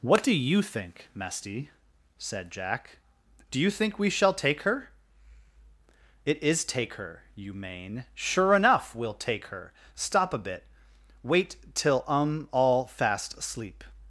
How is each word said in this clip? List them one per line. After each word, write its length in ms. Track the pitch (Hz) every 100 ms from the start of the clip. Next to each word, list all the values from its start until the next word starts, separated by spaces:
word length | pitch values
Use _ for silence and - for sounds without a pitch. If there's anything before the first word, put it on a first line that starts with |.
"What 220 | 123 214
do 100 | -
you 300 | 180 127 202
think, 460 | 196 113 90 - -
Mesty?" 560 | 98 92 - 101 107 143 _ _ _ _ _
said 320 | - 104 87
Jack; 480 | 98 92 117 - - _ _ _ _ _
"do 80 | 127
you 100 | 185
think 300 | - 214 -
we 100 | 202
shall 240 | - 196
take 300 | 190 143 151
her?" 260 | 196 262 - _ _ _ - - _ _ - _ _ _ _ _
"It 160 | 143 151
is 240 | 151 165
take 300 | - 131 113
her, 300 | - 90 85 _
you 180 | - 98
mane; 520 | 98 95 90 92 113 -
sure 400 | - - - 190
enough 400 | 202 220 247 -
we'll 180 | 117 117
take 400 | 104 - 107 -
her, 200 | 98 87 _ -
stop 400 | - - 196 185
a 60 | 127
bit 240 | 98 90 - - - _ _ -
wait 360 | 120 175 190 - -
till 280 | - 151 131 -
um 420 | 143 147 156 143
all 360 | 127 131 127 123
fast 500 | - 117 101 - -
asleep." 460 | - - 104 - - - -